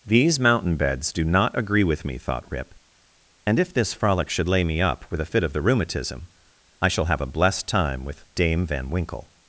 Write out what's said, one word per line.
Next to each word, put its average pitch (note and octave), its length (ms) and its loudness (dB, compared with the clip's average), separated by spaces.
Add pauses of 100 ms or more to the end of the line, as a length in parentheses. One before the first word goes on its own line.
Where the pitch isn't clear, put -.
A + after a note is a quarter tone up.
"These C3 340 4
mountain A#2 360 2
beds C#2 380 -2
do E2+ 100 -2
not F#2 340 2
agree G#2 260 2
with D#2+ 220 0
me," C2 120 -6
thought - 320 -6
Rip; C2 240 -8 (720)
"and A2 140 2
if - 140 -2
this A#2 200 0
frolic F#2+ 360 0
should E2+ 180 -2
lay F#2 160 2
me D#2+ 180 0
up E2 300 -2
with D#2+ 80 -4
a D2+ 60 -4
fit G#2+ 180 0
of D2 100 -4
the D2+ 80 -2
rheumatism, D#2+ 680 -2 (540)
I F2+ 60 2
shall E2+ 180 0
have E2 160 0
a D2 40 -2
blessed D#2 420 0
time C#2 360 -2
with C#2+ 200 -10 (120)
Dame E2+ 300 2
Van C#2 240 -6
Winkle." D#2+ 400 -6 (180)